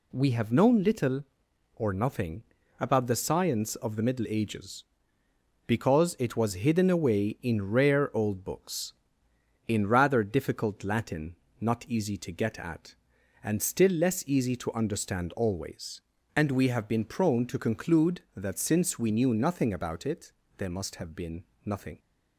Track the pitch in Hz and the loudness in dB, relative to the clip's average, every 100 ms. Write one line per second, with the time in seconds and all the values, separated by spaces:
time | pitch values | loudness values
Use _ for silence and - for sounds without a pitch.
0 | _ 127 139 117 107 123 226 233 185 220 | _ 0 0 0 2 4 6 6 2 0
1 | 139 135 - _ _ _ _ - 110 95 | 0 -2 -8 _ _ _ _ -4 -2 0
2 | 123 - 87 90 _ _ _ _ 127 135 | -2 -2 -6 -8 _ _ _ _ 0 0
3 | 120 117 - 160 185 113 107 - 117 107 | 2 -2 0 0 2 0 -2 -4 -6 -2
4 | 117 123 98 110 104 - 95 - _ _ | -2 -2 -2 -2 -2 -6 -14 -18 _ _
5 | _ _ _ _ _ _ - 117 127 139 | _ _ _ _ _ _ -2 0 4 4
6 | 175 - 120 - 110 92 127 165 185 175 | 2 0 -2 0 -2 0 0 4 4 4
7 | 143 101 104 - 123 110 98 117 143 143 | 4 2 2 -2 -2 0 2 4 4 4
8 | 143 113 107 92 92 69 - - - _ | 2 0 0 -2 -8 -10 -10 -10 -10 _
9 | _ _ _ _ _ _ - 113 101 123 | _ _ _ _ _ _ -2 0 4 4
10 | 143 131 101 135 - - 110 101 98 107 | 6 2 2 -2 -2 -2 -4 -4 -4 -2
11 | 110 80 80 - _ _ 107 117 - 117 | -4 -8 -8 -12 _ _ -2 -2 -2 -4
12 | 104 101 - 87 110 - 82 82 - - | -2 -8 -8 -4 -4 -4 -12 -12 -16 -20
13 | _ _ _ _ 110 107 - - 190 170 | _ _ _ _ -6 -4 -2 4 4 4
14 | 175 180 - 139 127 123 - 113 110 101 | 0 -2 0 0 0 -4 -4 -2 -2 -2
15 | - 92 87 - 113 87 76 - - - | -4 -4 -4 -2 -2 -2 -8 -12 -16 -16
16 | _ _ _ 147 151 131 131 120 107 113 | _ _ _ 0 2 2 2 0 0 -2
17 | 104 - 185 120 120 113 120 110 - 165 | -2 0 2 2 0 -2 -2 -2 2 4
18 | 165 180 _ - 98 92 - 165 165 - | 4 -2 _ -8 -6 -6 0 2 2 0
19 | 113 107 131 110 147 175 131 90 85 82 | 0 2 2 2 0 0 -2 0 -4 -4
20 | 135 165 - _ _ - 95 90 98 - | -6 -6 -10 _ _ -8 -6 -4 -8 -8
21 | 87 80 85 82 - _ 104 101 92 82 | -10 -8 -8 -8 -12 _ -6 -6 -8 -16
22 | _ _ _ | _ _ _